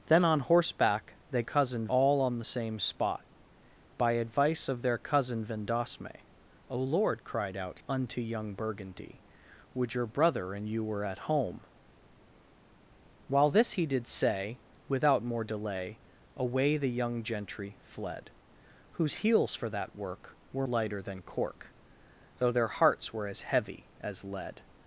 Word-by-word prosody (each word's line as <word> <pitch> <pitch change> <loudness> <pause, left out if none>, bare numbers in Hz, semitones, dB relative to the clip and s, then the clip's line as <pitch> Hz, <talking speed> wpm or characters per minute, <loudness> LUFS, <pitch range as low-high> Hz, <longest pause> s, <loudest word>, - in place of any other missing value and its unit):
Then 165 +2 +7
on 160 -3 +5
horseback 155 -8 +3 0.2
they 120 -3 +1
cousin 125 -3 +1
All 135 +4 +4
on 125 -2 +1
the 115 - -5
same 110 -3 -3
spot, 90 - 0 0.8
By 120 -1 +4
advice 120 +7 +2
of 125 -3 -2
their 120 -2 +2
cousin 125 -6 +1
Vendosme, 115 +2 -3 0.6
O 125 - -3
Lord! 145 +11 +1
cried 95 -2 -4
out 95 -2 -7
Unto 130 -2 -2
young 110 -3 -5
Burgundy, 100 -3 -8 0.5
Would 125 -1 -2
your 120 -1 0
brother 115 - +2
and 105 +1 -6
you 110 +1 -2
were 105 -1 -3
at 95 -2 -6
home! 140 -12 0 1.7
While 140 +2 +5
this 225 +10 +6
he 175 -4 +1
did 130 -5 -1
say, 105 +6 +3 0.3
Without 135 -2 +4
more 120 -2 -2
delay, 105 -2 -5 0.4
Away 130 +3 +2
the 135 -3 0
young 120 -1 -2
gentry 105 -3 -6
fled; - - -9 0.6
Whose 155 -3 0
heels 220 +1 +3
for 115 - -4
that 105 -2 -5
work, 100 0 -9 0.2
Were 135 0 -1
lighter 110 -5 -1
than 95 0 -8
cork, - - -6 0.7
Though 125 -1 +3
their 120 -1 +3
hearts - - +3
were 105 -2 -4
as 100 - -1
heavy - - -1
as - - -4
lead. 100 -1 -8
120 Hz, 145 wpm, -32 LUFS, 105-135 Hz, 1.7 s, Then